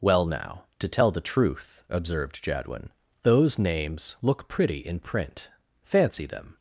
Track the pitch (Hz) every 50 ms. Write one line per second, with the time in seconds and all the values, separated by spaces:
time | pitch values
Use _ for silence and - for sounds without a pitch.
0 | - 95 92 90 87 85 78 57 - - - 90 _ _ _ _ - 95 - -
1 | 123 110 85 85 - - - 131 123 80 65 - - - - - _ _ - 87
2 | 82 85 85 78 69 67 - - - 80 71 69 - - 62 - - - _ _
3 | _ _ _ _ - 160 156 135 156 151 - - 101 87 82 80 76 76 80 78
4 | - - - _ 117 123 135 - - _ - - 180 - 80 71 - 73 87 82
5 | - - - 110 80 71 - - - - _ _ _ _ _ _ _ _ - 196
6 | 175 110 - - 76 - - - 50 - - _